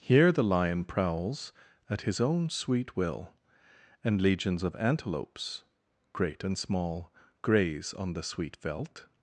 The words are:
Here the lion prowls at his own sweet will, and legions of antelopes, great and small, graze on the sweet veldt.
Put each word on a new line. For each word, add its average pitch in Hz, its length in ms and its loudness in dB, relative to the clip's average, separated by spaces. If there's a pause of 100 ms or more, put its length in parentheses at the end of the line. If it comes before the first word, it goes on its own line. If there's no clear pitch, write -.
Here 151 280 8
the 160 120 2
lion 90 420 2
prowls 90 680 -2 (340)
at 107 140 -4
his - 180 -2
own 160 300 0
sweet - 460 -4
will, 85 380 -4 (720)
and 107 160 2
legions 92 440 2
of 87 120 -2
antelopes, - 880 -4 (480)
great 82 320 -2
and 95 140 -2
small, 87 540 -4 (300)
graze 87 520 2
on 92 200 -6
the 82 100 -6
sweet - 380 -6
veldt. - 460 -8 (160)